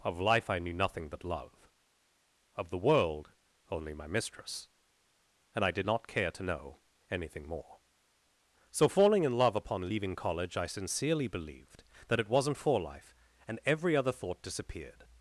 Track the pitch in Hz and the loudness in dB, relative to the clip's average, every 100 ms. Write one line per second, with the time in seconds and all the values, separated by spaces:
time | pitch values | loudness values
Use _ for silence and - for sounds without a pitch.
0 | 104 87 98 117 - 92 87 85 95 - | -4 0 4 4 2 -2 -2 -2 -2 -2
1 | 78 80 87 80 - _ - _ _ _ | -10 -10 -6 -6 -6 _ -20 _ _ _
2 | _ _ _ _ _ - 90 92 110 151 | _ _ _ _ _ -10 -6 0 4 4
3 | 87 76 76 _ _ _ _ 87 78 76 | 4 -2 -10 _ _ _ _ -6 -6 -10
4 | 78 104 - - - - - _ _ _ | -4 -4 -4 -12 -12 -12 -14 _ _ _
5 | _ _ _ _ _ - 95 90 98 113 | _ _ _ _ _ 0 0 0 0 0
6 | - 120 87 - 92 78 69 69 _ _ | -2 -2 -2 -2 -4 -4 -6 -18 _ _
7 | _ 92 80 - 73 82 - - _ _ | _ -6 -6 -10 -10 -10 -10 -20 _ _
8 | _ _ _ _ _ _ _ - 156 - | _ _ _ _ _ _ _ 2 4 6
9 | 202 214 151 120 123 101 - 98 90 107 | 6 6 4 6 4 4 -2 -4 -2 -2
10 | 98 90 101 85 90 98 87 - 95 - | -2 -2 -2 -2 -2 -2 -4 -6 -6 -2
11 | 139 160 120 92 78 65 - - _ - | 0 0 -2 -4 -8 -12 -20 -20 _ -20
12 | - 113 104 131 139 143 156 117 78 71 | -2 0 4 4 4 0 2 2 0 -10
13 | - _ _ _ - 113 - 156 175 147 | -20 _ _ _ -10 -4 0 2 4 2
14 | 131 - 92 87 92 - - 90 67 - | 2 -2 -6 -6 -8 -8 -8 -12 -12 -18
15 | - - | -20 -20